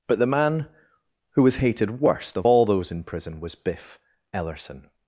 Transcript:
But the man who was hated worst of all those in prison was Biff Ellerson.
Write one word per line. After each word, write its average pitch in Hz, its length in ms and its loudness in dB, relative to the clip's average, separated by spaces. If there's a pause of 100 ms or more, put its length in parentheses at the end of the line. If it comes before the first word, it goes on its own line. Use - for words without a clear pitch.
But 110 120 0
the 120 80 4
man 151 400 0 (680)
who 143 80 4
was 127 140 4
hated 117 440 0
worst - 360 0
of 95 100 0
all 120 200 6
those 98 260 0
in 85 120 -8
prison 80 380 -10
was 82 140 -10
Biff - 440 -8 (340)
Ellerson. 76 560 -8 (180)